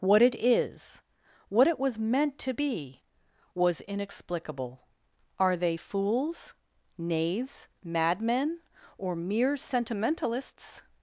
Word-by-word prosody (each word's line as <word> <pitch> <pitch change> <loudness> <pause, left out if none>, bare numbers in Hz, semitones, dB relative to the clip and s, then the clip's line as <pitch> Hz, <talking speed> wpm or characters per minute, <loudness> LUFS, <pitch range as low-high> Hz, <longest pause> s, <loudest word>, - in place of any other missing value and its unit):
What 200 +3 +6
it 245 0 +7
is, 240 +1 +1 0.5
what 240 +8 +6
it 335 -5 +1
was 265 -4 0
meant 270 +6 +1
to 260 - -2
be, 225 - -3 0.5
was 175 -2 +3
inexplicable. 165 -10 -6 0.6
Are 185 -1 +4
they 170 -1 +1
fools, 215 - -2 0.4
knaves, 170 +10 -2 0.2
madmen, 225 - +1 0.4
or 180 -2 -3
mere 220 +11 +1
sentimentalists?... 240 +1 -2
210 Hz, 105 wpm, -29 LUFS, 175-255 Hz, 0.6 s, it